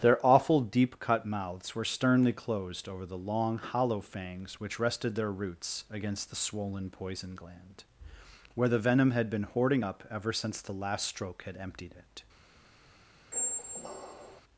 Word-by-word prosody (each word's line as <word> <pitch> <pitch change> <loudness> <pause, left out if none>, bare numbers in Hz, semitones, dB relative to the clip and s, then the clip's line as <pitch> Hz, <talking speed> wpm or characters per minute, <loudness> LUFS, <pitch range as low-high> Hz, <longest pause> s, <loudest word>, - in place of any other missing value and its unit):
Their 120 +1 +7
awful, 135 +4 +8
deep 125 +3 +2
cut 115 -3 +1
mouths 95 -3 -6
were 115 0 -3
sternly 125 -1 +5
closed 95 -5 -5
over 95 -1 -9
the 95 +1 -9
long 110 +4 -1
hollow 120 -4 0
fangs 95 -1 -10
which 105 0 -7
rested 120 0 0
their 105 -1 -1
roots 95 -3 -5
against 105 -1 -5
the - - -11
swollen 100 -2 -3
poison 95 0 -9
gland, 90 +2 -18 0.7
where 125 +1 +3
the 120 0 +3
venom 125 +3 +5
had 120 -3 +1
been 105 -1 -2
hoarding 125 +4 +2
up 95 -4 -6
ever 110 0 -3
since 110 -1 -3
the - - -10
last 100 +1 -3
stroke 90 -4 -6
had 95 -2 -11
emptied 90 -2 -12
it. 90 -1 -18
105 Hz, 150 wpm, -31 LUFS, 95-120 Hz, 0.7 s, awful